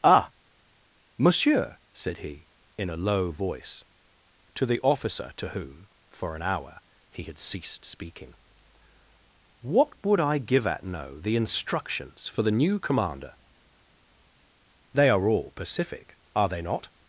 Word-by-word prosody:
"Ah! - - +8 0.9
monsieur," 255 - +5 0.2
said - - -5
he, 75 +1 -12 0.3
in 95 - -3
a 85 - -6
low 95 -1 0
voice, 90 +4 -5 0.7
to - - +1
the 120 -1 +1
officer 135 +1 +1
to - - -3
whom, 70 +8 -10 0.2
for 80 - -7
an 80 - -10
hour, 90 -3 -4 0.3
he - - -10
had - - -12
ceased - - +1
speaking, 85 - -7 1.3
"what 210 - +4 0.2
would 205 0 +5
I 150 +1 +2
give 130 -2 +2
at 100 - -2
know 75 -7 -9
the 105 +5 0
instructions 115 -1 0
for - - -1
the 110 -1 +2
new 160 - +3
commander! 100 - -2 1.6
They 140 0 +7
are 100 -3 +4
all 110 - +1
pacific, - - -4 0.2
are 105 -1 +4
they 85 -2 -5
not? 85 - -4
105 Hz, 135 wpm, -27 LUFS, 85-135 Hz, 1.6 s, Ah